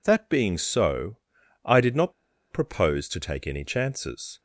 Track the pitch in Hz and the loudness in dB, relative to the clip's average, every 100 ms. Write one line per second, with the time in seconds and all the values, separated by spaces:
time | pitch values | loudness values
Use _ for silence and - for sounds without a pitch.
0 | - 214 _ 147 107 85 - 123 87 64 | 4 2 _ 0 2 0 -2 2 2 0
1 | 80 113 _ _ _ _ - 127 123 135 | -6 -12 _ _ _ _ 2 4 4 2
2 | 180 _ _ _ _ - 147 - 85 73 | -2 _ _ _ _ -6 -4 2 2 2
3 | - 85 80 69 - 69 71 123 135 135 | -4 -8 -6 -6 -6 -8 -4 -4 -4 -4
4 | - 58 - - | -10 -10 -16 -16